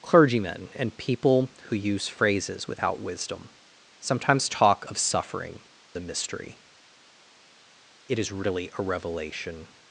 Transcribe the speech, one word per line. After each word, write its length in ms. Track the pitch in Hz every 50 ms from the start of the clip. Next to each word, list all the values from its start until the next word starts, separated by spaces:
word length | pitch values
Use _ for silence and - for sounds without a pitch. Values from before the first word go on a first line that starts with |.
Clergymen 680 | - - - 170 151 131 120 117 98 85 85 - 92 87 -
and 220 | - 131 107 -
people 520 | - - - 123 - - 139 131 131 131 127 - - -
who 120 | - 120
use 320 | 104 101 104 101 98 -
phrases 600 | - - - 117 104 101 98 - - 92 - -
without 320 | - - - - 92 92 -
wisdom 500 | - 95 90 - - - 101 - - - - - - - - - - - - -
sometimes 500 | - - 131 120 - - 139 135 - -
talk 360 | - - 117 104 98 - - -
of 80 | 107
suffering 640 | - - - - 90 - - - 95 85 82 82 - - - - - - - -
a 40 | 90
mystery. 600 | 87 85 - - - - - - - - - - - - - - _ _ - - - - - - - - - - - - - - - - - - - - - _ -
It 120 | - 131 113
is 120 | 104 -
really 380 | 98 95 98 101 92 90 90 90 -
a 60 | - 101
revelation. 840 | 95 90 87 87 87 82 82 78 78 - - - 90 82 80 80 - - - - _